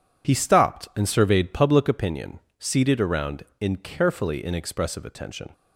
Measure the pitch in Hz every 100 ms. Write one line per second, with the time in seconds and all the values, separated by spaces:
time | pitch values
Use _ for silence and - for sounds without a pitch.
0 | _ _ - 131 - 185 104 - - -
1 | 101 - 101 98 90 - 147 147 143 127
2 | 95 73 50 - _ _ - 135 131 127
3 | 95 80 73 71 - _ 101 92 - -
4 | 175 - 85 78 - 87 - - 82 -
5 | - - - - - _ _